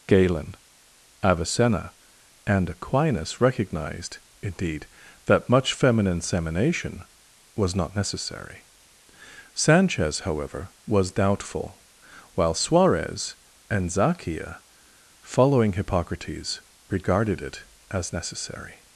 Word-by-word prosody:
Galen, 90 -6 +3 0.7
Avicenna, 95 +5 +2 0.5
and 95 -4 +2
Aquinas 130 - -1
recognized, 120 -5 -1 0.2
indeed, 85 -5 -6 0.4
that - - +4
much 130 +2 +5
feminine 105 - +3
semination 85 - -1 0.5
was 95 -2 0
not 95 +1 -2
necessary; 95 - -5 0.9
Sanchez, 160 - +4
however, 75 -1 -6 0.2
was 95 -3 +2
doubtful, 100 -1 -2 0.5
while 80 0 +2
Suarez 165 - +2 0.3
and 95 -4 -1
Zacchia, 95 - -1 0.6
following 125 -5 +4
Hippocrates, 95 -3 -4 0.3
regarded - - 0
it - - -11 0.2
as - - -4
necessary. - - -8
100 Hz, 85 wpm, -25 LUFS, 85-120 Hz, 0.9 s, much